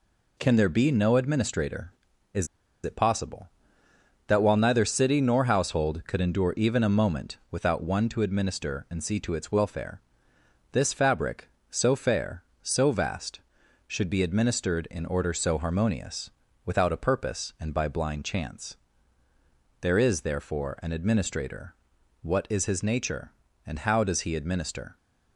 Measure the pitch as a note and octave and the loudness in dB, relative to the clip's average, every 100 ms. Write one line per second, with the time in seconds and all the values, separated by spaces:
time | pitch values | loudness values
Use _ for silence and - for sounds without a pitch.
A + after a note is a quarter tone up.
0 | _ _ _ _ C3 A2+ G2+ D#2+ C#3+ B2 | _ _ _ _ 4 6 6 4 2 4
1 | G#2 B2+ C3 D3+ - - C#2+ - - _ | 4 4 2 0 0 -2 -2 -4 -12 _
2 | _ _ _ - E2 _ _ _ E2+ - | _ _ _ -4 -4 _ _ _ -10 0
3 | A2+ A2+ C#2 - F#2+ _ _ _ _ _ | 0 0 -6 -12 -18 _ _ _ _ _
4 | _ _ - G#2 G#2 G#2+ A2+ A#2+ G#2 - | _ _ 2 4 6 6 4 4 2 2
5 | C3 C#3+ C3 A#2+ B2 G2+ F2+ E2 D#2 D#2 | 2 4 4 4 4 2 2 0 0 -2
6 | - F#2 F2+ F#2 F2 - A2 A#2+ A2 G#2 | -4 -2 0 2 0 2 0 2 2 2
7 | G#2+ D2 G1+ - _ E2+ F2+ E2 D#2+ G2 | 2 -2 -8 -18 _ -4 -2 -2 0 0
8 | A2+ A#2 G2+ G2 F#2+ - D2+ C#2 - E2+ | 0 0 0 0 -2 -2 -6 -6 -8 -8
9 | - G#2 - D#2+ - G#2 G#2 - G1+ - | -4 -4 -2 -6 0 0 0 -4 -10 -14
10 | _ _ _ _ _ _ _ B2 C#3 - | _ _ _ _ _ _ _ -2 -2 2
11 | C3+ F#2+ B1+ - - _ _ - B2 C3+ | 2 2 -2 -6 -18 _ _ 0 2 2
12 | - G2+ G1+ F2 _ _ - - C#3+ G2+ | 2 0 -2 -10 _ _ -6 2 2 2
13 | C#2+ - - - _ _ _ _ _ - | -2 -4 -12 -16 _ _ _ _ _ -4
14 | F#2 F#2+ F2+ G2+ A#2+ - F#2+ E2+ D#2+ F2 | 0 0 2 2 0 0 -2 -2 -4 -8
15 | D#2+ F#2 F2 E2 F2+ D#2+ E2 F2+ A2 C#2 | -2 0 0 -2 0 0 0 0 0 -2
16 | - - - _ _ _ - F#2+ F2+ D#2+ | -8 -12 -14 _ _ _ -4 2 2 2
17 | - C3 - - - _ D#2 D#2+ D2+ E2 | 0 0 -2 -6 -12 _ -4 -2 -2 -2
18 | D#2 D2 - F#2+ B1+ G1+ - - _ _ | -4 -4 -6 -6 -6 -12 -18 -18 _ _
19 | _ _ _ _ _ _ _ _ F2+ F#2 | _ _ _ _ _ _ _ _ 0 2
20 | B2+ F2 D#2 C#2+ - D2+ C#2 - E2 E2 | 2 0 -2 -6 -4 -6 -6 -6 -6 -2
21 | F2+ A2 F2+ - C2+ - - _ _ _ | 2 2 0 -4 -6 -10 -16 _ _ _
22 | _ _ D#2+ F#2+ - G#2 G2 F#2 G#2+ B2 | _ _ -2 -2 0 -2 -2 -2 -2 -2
23 | - C#2+ - _ _ _ - D2+ A2 A2 | -4 -8 -10 _ _ _ -10 -4 0 2
24 | G2+ E2+ E2+ D#2+ D2+ F2+ D2+ - - _ | 2 -2 -2 -4 -2 -4 -4 -10 -14 _
25 | _ _ _ | _ _ _